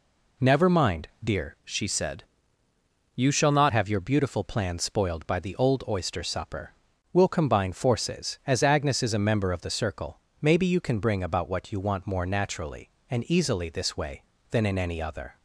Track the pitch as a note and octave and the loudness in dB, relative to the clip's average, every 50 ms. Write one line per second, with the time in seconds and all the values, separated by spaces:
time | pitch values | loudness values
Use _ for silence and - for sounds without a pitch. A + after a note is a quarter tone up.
0 | _ _ _ _ _ _ _ _ B2+ B2+ C#3 C#3+ F3+ F#3 F3+ E3+ C#3+ G#2+ E2+ D#2+ | _ _ _ _ _ _ _ _ 4 4 6 6 6 6 6 6 4 4 2 -2
1 | D#2 - _ _ - A2+ G#2 F#2 C#2+ C#2+ - _ _ - - - G#2+ G2 - - | -6 -12 _ _ -2 0 0 0 -2 -6 -12 _ _ -8 -6 -6 -4 -4 -4 -4
2 | F2+ D2+ C#2 - - _ _ _ _ _ _ _ _ _ _ _ _ _ _ _ | -4 -4 -6 -10 -16 _ _ _ _ _ _ _ _ _ _ _ _ _ _ _
3 | _ _ _ - B2 C#3+ C#3+ - D#3+ D3 D3 C#3+ C#3+ C#3+ A2+ A2+ G2 G2+ G#2+ G2 | _ _ _ 0 0 2 2 4 2 4 6 6 4 4 4 2 2 2 -2 -4
4 | F2+ - C3+ D3 C#3+ - - A2 G2 - - A#2 G2 F2+ F2 E2+ - - _ A2 | 0 0 0 2 0 0 -2 -4 -4 -2 -4 -2 -2 -2 -4 -4 -6 -2 _ 0
5 | G2 F2+ E2 D#2+ - - G2 F2+ - G2 F2 - B2+ C3 C3+ B2+ - - G#2+ F#2 | 0 0 -2 -6 -4 -4 -4 -4 -4 -6 -2 0 2 2 2 0 -2 -4 -4 -4
6 | - - - F#2 E2+ - - - D2+ _ - C#2 - - _ _ _ _ _ _ | -4 -6 -8 -6 -8 -6 -6 -6 -8 _ -10 -12 -12 -14 _ _ _ _ _ _
7 | _ _ - F3 F#3 F3+ - F3+ D#3+ B2+ A#2 G2+ F#2+ F#2 F2 - - C3 A#2 - | _ _ 4 4 4 4 4 0 2 4 4 2 2 0 -4 0 2 2 2 2
8 | - - - - - - - _ _ - C3+ A2+ D3+ C#3 D3 D3+ B2+ C#3+ B2 - | 0 -8 -8 -8 -8 -10 -10 _ _ -2 0 2 4 4 4 2 2 0 0 0
9 | C3 A2+ A2 G#2 G2+ G#2 A2 G#2+ F#2+ F#2 F2+ F2 - F2 - - B2 G#2 - - | -2 0 0 0 2 2 2 2 0 0 -2 -2 -4 -8 -4 -2 -2 -4 -4 -6
10 | - C#2 - _ _ _ _ _ - D3+ E3 F3 F#3+ F3+ F3+ F3+ - - B2 G2+ | -10 -10 -10 _ _ _ _ _ 2 2 4 4 4 2 0 0 0 0 -2 0
11 | F#2 A#2 G#2 F#2+ F2+ E2+ F2 F#2 E2+ - F#2 F2+ - - A2 G2 F#2 G#2 G2 F#2 | 0 0 0 0 -2 -2 -2 -2 -2 -2 -4 -6 -6 -6 -8 -4 -2 -2 -2 -2
12 | - G#2+ G2 F2+ F2+ F2+ G2 G2+ G2+ - - - E2 D2 B1+ B1 - _ _ _ | -4 -4 -2 -2 -2 -2 -2 -2 -2 -4 -6 -8 -8 -10 -10 -14 -16 _ _ _
13 | _ _ B2+ A#2 A#2 - E3+ F3+ D#3+ C3+ A2+ F2+ E2+ E2 - F#2 - - - - | _ _ -6 -6 -2 0 0 0 2 0 -2 -2 -4 -6 -6 -6 -6 -4 -4 -6
14 | E2 D2 C#2 - _ _ _ _ _ _ - A#2+ A2 G2+ F#2+ F#2 F#2 F2 E2+ D#2+ | -8 -8 -10 -16 _ _ _ _ _ _ 0 0 2 2 0 0 -2 -2 -4 -4
15 | D#2+ D#2 D2 D2+ B1+ - - _ | -6 -6 -8 -10 -12 -14 -16 _